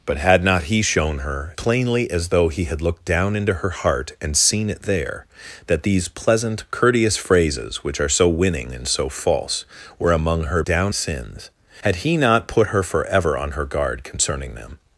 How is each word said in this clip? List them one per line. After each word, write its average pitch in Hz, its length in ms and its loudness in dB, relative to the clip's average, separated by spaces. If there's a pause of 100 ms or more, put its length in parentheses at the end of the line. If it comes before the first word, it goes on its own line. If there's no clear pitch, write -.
But 71 120 -2
had 90 260 4
not 92 200 2
he 110 180 0
shown 78 380 0
her, 69 340 -6
plainly 120 580 0
as 85 200 -2
though 87 200 4
he 87 160 -2
had 78 160 -6
looked 82 240 -2
down 92 300 0
into 101 200 0
her 95 140 -4
heart 69 520 -2
and 73 140 -4
seen 107 340 2
it - 140 -6
there, 92 440 -2 (400)
that 85 160 2
these 95 260 2
pleasant, 113 640 0
courteous 120 460 0
phrases 69 680 0
which 71 180 -6
are 71 80 -2
so 90 180 4
winning 80 460 0
and 64 140 -10
so 67 220 -4
false - 560 -2 (340)
were 85 140 2
among 80 320 0
her 80 200 0
down 92 300 0
sins? 62 580 -8 (340)
Had 98 140 2
he 160 180 0
not 117 320 4
put 110 200 4
her 98 160 0
forever 82 540 0
on 71 140 -4
her 71 140 -4
guard 69 380 -2
concerning 67 500 -4
them? 58 260 -16 (180)